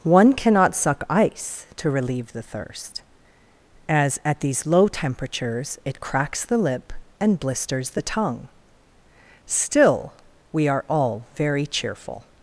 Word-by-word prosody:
One 185 +9 +8
cannot 200 -8 +4
suck 150 -6 +1
ice - - 0
to 155 - -2
relieve 125 -3 -3
the 115 - -9
thirst, - - -11 0.8
as 145 -4 +2
at 150 -1 0
these 135 -3 -2
low 175 +6 +6
temperatures 130 - -5
it 135 -1 -7
cracks 140 +1 -2
the 240 - 0
lip 130 - -2 0.3
and 205 -3 +2
blisters 130 -1 -3
the 150 - -4
tongue. 215 +6 -3 1.0
Still, 290 -1 +3 0.4
we 155 -2 +2
are 135 -1 0
all 120 -7 -1
very 145 -2 -1
cheerful." 145 - -6
145 Hz, 130 wpm, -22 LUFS, 130-180 Hz, 1.0 s, One